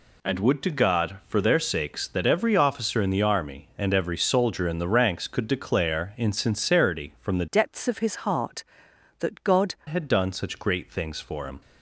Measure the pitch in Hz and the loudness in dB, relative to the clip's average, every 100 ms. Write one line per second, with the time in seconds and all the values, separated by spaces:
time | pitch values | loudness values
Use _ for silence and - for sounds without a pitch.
0 | _ - - 95 107 147 185 139 107 87 | _ -6 -2 2 2 2 -2 2 4 4
1 | 85 98 - 107 101 151 - 85 76 - | 0 -6 -2 0 2 2 0 -4 -4 -8
2 | - 92 104 170 226 202 143 - 107 117 | -6 -2 0 2 2 2 2 0 -2 0
3 | 98 95 104 101 73 67 - - 98 98 | 2 2 2 2 -2 -12 -16 -4 0 0
4 | 85 85 - 127 120 95 87 82 87 117 | 0 -2 0 2 2 0 -2 0 2 4
5 | 117 85 - - 110 135 - 107 82 80 | 2 0 -4 -6 -2 -4 0 2 2 0
6 | 92 107 113 98 120 104 - 175 117 78 | -4 -2 -2 0 -2 -2 2 4 4 0
7 | 71 _ - 90 82 208 220 - - 214 | -10 _ -2 0 2 0 0 -4 -4 -2
8 | 214 - 214 151 117 - - - - _ | -4 -4 -2 -2 -4 -10 -18 -20 -20 _
9 | _ _ 170 - 202 185 190 - - 170 | _ _ -6 -4 2 2 2 -6 -6 -6
10 | 151 107 92 - 95 - 104 92 - - | 2 2 2 -2 -8 -4 0 -2 -2 -6
11 | 80 78 - 76 69 67 _ _ | -6 -8 -8 -8 -8 -12 _ _